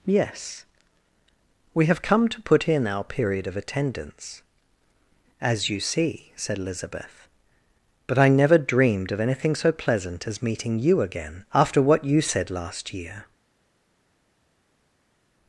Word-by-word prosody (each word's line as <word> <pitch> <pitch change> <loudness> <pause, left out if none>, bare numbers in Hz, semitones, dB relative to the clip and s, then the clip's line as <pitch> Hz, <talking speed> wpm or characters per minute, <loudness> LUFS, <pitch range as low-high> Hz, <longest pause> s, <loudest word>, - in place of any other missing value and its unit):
"Yes, 200 +1 -2 1.1
we 160 -1 +4
have 175 0 +2
come 220 +3 +3
to 225 - -8
put 155 -5 +3
in 150 -8 +2
our 100 -1 -4
period 95 -2 -3
of - - -8
attendance, 135 +4 -7 1.0
as 115 -4 0
you 105 -2 -4
see," 160 +9 -2
said 105 - -5
Elizabeth, 95 -1 -10 0.8
"but 130 - -2
I 135 0 +8
never 140 +5 +7
dreamed 120 - +1
of 100 - -3
anything 130 +7 -1
so 165 - +2
pleasant 100 - -4
as 110 -2 -7
meeting 115 0 -3
you 175 +10 +3
again, 85 0 -9
after 145 - +4
what 155 +3 +4
you 140 +2 +3
said 100 - -1
last 90 +2 -8
year." 85 -3 -12
120 Hz, 130 wpm, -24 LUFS, 100-155 Hz, 1.1 s, I